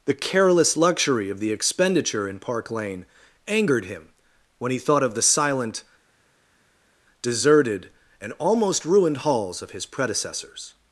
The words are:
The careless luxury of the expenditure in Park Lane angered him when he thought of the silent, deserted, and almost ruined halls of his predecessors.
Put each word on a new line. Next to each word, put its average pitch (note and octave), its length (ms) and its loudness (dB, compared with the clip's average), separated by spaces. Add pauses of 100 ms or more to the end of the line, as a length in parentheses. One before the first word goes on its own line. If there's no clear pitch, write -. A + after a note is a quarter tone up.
The C#3+ 100 0
careless F3+ 600 2
luxury D3 540 2
of G2 100 -8
the G#2+ 120 -2
expenditure B2 760 0
in G2 120 -10
Park A#2 320 -8
Lane G2 340 -8 (420)
angered G3+ 380 0
him F2 240 -14 (480)
when B2 140 -4
he B2+ 80 -2
thought C#3+ 240 2
of A#2+ 100 -2
the A2 80 -4
silent, C3+ 640 0 (1400)
deserted, A#2+ 680 2 (300)
and A2 180 -12
almost G3 460 0
ruined E3 340 4
halls A2+ 440 -2
of G2 80 -14
his G2 160 -12
predecessors. - 880 -6 (180)